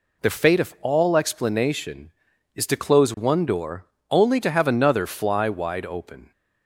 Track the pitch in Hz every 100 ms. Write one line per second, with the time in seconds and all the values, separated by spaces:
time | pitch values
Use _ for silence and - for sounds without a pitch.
0 | _ _ 110 - 156 175 - - 127 147
1 | 175 165 147 - 117 107 131 151 - 69
2 | 76 _ _ _ _ - - 135 - 143
3 | 135 110 117 160 151 90 80 90 _ _
4 | _ 156 226 254 190 160 143 120 143 113
5 | 90 - 104 101 110 90 85 92 90 87
6 | - 65 - _ _ _